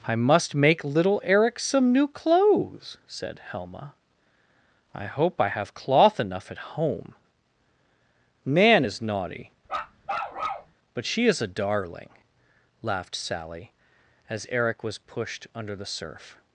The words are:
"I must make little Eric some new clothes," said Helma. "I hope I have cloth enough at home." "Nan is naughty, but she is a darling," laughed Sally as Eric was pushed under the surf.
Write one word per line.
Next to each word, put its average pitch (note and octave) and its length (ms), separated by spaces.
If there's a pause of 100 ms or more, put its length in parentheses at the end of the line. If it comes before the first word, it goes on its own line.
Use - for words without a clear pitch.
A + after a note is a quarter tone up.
"I A2+ 80
must C3+ 400
make D3 280
little E3+ 400
Eric G#3+ 360
some B3+ 340
new C#4 140
clothes," D#4+ 960
said - 340 (120)
Helma. F#2+ 420 (1000)
"I G2+ 100
hope D3+ 340
I G2+ 100
have G#2 260
cloth E3 440
enough F#2+ 300
at - 220
home." D3 420 (1300)
"Nan F3+ 400
is G#2+ 200
naughty, G2 500 (1400)
but A#2+ 120
she A#3+ 200
is G#3 140
a A2 80
darling," G2 640 (720)
laughed G2 340
Sally E2+ 560 (560)
as A2 220
Eric A#2 340
was A2 140
pushed - 560
under G#2+ 200
the F#2+ 120
surf. - 500 (200)